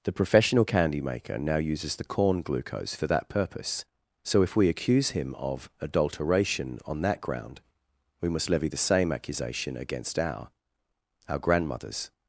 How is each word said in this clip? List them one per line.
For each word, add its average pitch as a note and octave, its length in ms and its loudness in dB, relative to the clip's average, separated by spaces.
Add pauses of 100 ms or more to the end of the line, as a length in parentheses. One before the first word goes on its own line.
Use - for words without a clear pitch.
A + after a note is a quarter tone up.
The G2+ 80 -2
professional A2 540 4
candy E2 340 2
maker B1 380 -6
now D#2 200 0
uses D#2 400 -2
the D#2 60 -8
corn F#2+ 380 2
glucose B1 540 -4
for - 100 -2
that D2+ 240 0
purpose, - 540 -4 (400)
so - 180 4
if F#2 140 2
we G#2 120 6
accuse B2 440 2
him C2 240 -4
of C2+ 340 -6 (120)
"adulteration" D2+ 1040 0
on D2+ 160 -4
that G2 180 0
ground B1 400 -6 (640)
we E2+ 80 0
must E2 200 -2
levy D#2+ 200 2
the - 160 -4
same F#2 260 4
accusation B1+ 640 -6
against B1+ 420 -6
our C#2+ 340 -4 (760)
our C#2+ 100 -2
grandmothers. C#2+ 760 -2 (160)